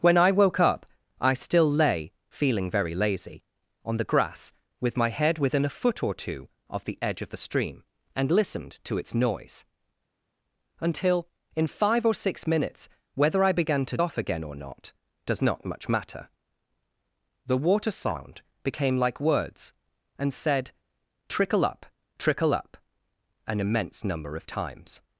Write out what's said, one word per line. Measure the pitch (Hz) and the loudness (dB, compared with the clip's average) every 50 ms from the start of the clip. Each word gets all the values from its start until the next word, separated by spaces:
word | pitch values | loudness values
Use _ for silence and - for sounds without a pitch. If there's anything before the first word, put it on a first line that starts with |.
When | - 175 175 | 6 6 6
I | 175 175 190 | 8 6 6
woke | 190 190 202 190 - - | 6 6 4 4 4 4
up | 175 123 82 - - _ _ _ _ _ _ _ | 4 4 2 0 -8 _ _ _ _ _ _ _
I | - 131 131 | 0 2 2
still | - - - - 170 160 147 | 2 0 2 4 4 4 4
lay, | 143 151 156 135 95 82 78 - _ _ _ | 4 4 4 2 2 0 -4 -8 _ _ _
feeling | _ - - 147 135 117 101 92 90 | _ -4 -2 0 0 2 0 0 0
very | 90 101 92 82 82 | 0 0 0 0 0
lazy, | 90 104 107 98 90 - 85 78 78 _ _ _ _ _ _ _ _ _ | 0 0 0 0 -2 -4 -8 -12 -16 _ _ _ _ _ _ _ _ _
on | 113 113 | -4 -2
the | 110 110 - | -2 0 2
grass | - 143 107 82 - - - - _ _ _ _ _ _ | 2 2 2 0 -4 -8 -8 -8 _ _ _ _ _ _
with | 127 120 - | -4 -2 0
my | 123 117 117 | 0 0 0
head | 107 - 151 156 165 | 0 0 0 0 2
within | 156 143 131 - 139 139 | 2 0 0 2 0 0
a | 143 - | -2 -4
foot | - - 247 220 - | 0 -2 -2 0 0
or | - 107 95 | -2 -2 -2
two | - - - 80 67 67 - _ _ _ _ | -4 -6 -6 -6 -8 -10 -16 _ _ _ _
of | - 101 - | -8 -6 -6
the | - 101 _ - | -6 -6 _ -4
edge | 110 98 - | -4 -4 -4
of | 104 - | -6 -8
the | - - - | -6 -6 -6
stream | - - 139 107 82 67 - _ _ _ _ _ _ _ | -2 -2 -2 -2 -2 -6 -12 _ _ _ _ _ _ _
and | - 135 131 | -2 0 2
listened | 165 208 202 - - 90 69 73 - - _ | 2 2 2 0 -2 -4 -6 -8 -14 -12 _
to | - 110 | -4 -4
its | 90 - - - | -2 -2 -2 0
noise, | 117 127 120 98 65 - - - - - _ _ _ _ _ _ _ _ _ _ _ _ _ _ _ _ _ _ _ _ _ _ _ | 0 2 2 0 -4 -6 -8 -10 -10 -10 _ _ _ _ _ _ _ _ _ _ _ _ _ _ _ _ _ _ _ _ _ _ _
until | 160 170 160 - - 185 180 175 170 _ _ _ _ _ _ | -2 -2 -2 0 0 2 2 0 -2 _ _ _ _ _ _
in | 160 160 | 0 0
five | 156 - - 208 208 226 240 220 | 0 2 0 2 2 2 2 2
or | 226 220 | 2 0
six | - - 196 - - - | 2 0 -2 -2 -2 -2
minutes | 160 160 160 127 - - - - - _ _ _ _ _ | 0 2 2 0 -2 -4 -8 -8 -8 _ _ _ _ _
whether | 135 143 156 156 190 | 2 2 2 4 4
I | 190 190 | 2 4
began | 180 175 160 165 147 139 135 | 2 2 0 2 0 0 0
to | - 127 120 | -2 0 0
off | 170 165 - | 0 0 0
again | - 104 - 90 82 78 | -4 -2 -2 -2 -4 -4
or | 76 71 | -6 -8
not | 71 71 69 - - - - _ _ _ _ _ _ _ | -10 -10 -12 -12 -14 -18 -20 _ _ _ _ _ _ _
does | - 113 - | -4 -2 0
not | 135 123 85 - - | 0 0 0 -2 -6
much | 95 - - - - | -8 -8 -6 -4 -2
matter | 113 104 - - - - - _ _ _ _ _ _ _ _ _ _ _ _ _ _ _ _ _ _ _ _ _ _ _ _ 123 | -2 -2 -4 -8 -12 -14 -14 _ _ _ _ _ _ _ _ _ _ _ _ _ _ _ _ _ _ _ _ _ _ _ _ 0
the | 127 131 | 0 2
water | 143 170 196 214 - 226 | 4 2 2 2 2 0
sound | - - - 117 82 69 67 - - - _ _ _ _ _ | -2 0 0 -2 -2 -2 -6 -12 -18 -20 _ _ _ _ _
became | 139 - - 147 135 131 127 | -6 -2 0 0 0 2 2
like | 123 127 - - | 0 0 -2 -2
words, | 143 156 151 113 85 - - - - - _ _ _ _ _ _ _ _ _ - | 0 2 2 2 0 -2 -8 -10 -12 -12 _ _ _ _ _ _ _ _ _ -4
and | 143 143 - | -2 0 0
said, | - - 156 143 135 127 - _ _ _ _ _ _ _ _ _ _ _ _ | 0 2 2 0 0 -2 -6 _ _ _ _ _ _ _ _ _ _ _ _
"Trickle | - - 196 - - 196 147 | -2 -2 0 2 2 2 2
up, | 90 - _ - - _ _ _ _ _ - | 0 -2 _ -20 -20 _ _ _ _ _ -2
trickle | - 156 143 - 165 156 117 | -2 -2 0 2 2 0 0
up," | 80 - _ - - _ _ _ _ _ _ _ _ _ _ _ _ _ | 0 -4 _ -20 -20 _ _ _ _ _ _ _ _ _ _ _ _ _
an | - 110 104 | -4 -2 -2
immense | 101 101 113 113 95 76 - - - | 0 0 0 0 -2 -2 -6 -4 -4
number | 101 87 80 73 73 76 | -2 -4 -4 -6 -8 -8
of | 80 - | -8 -10
times. | - - 107 90 73 62 - - - - - _ _ _ | -6 -6 -6 -6 -6 -8 -12 -12 -12 -12 -12 _ _ _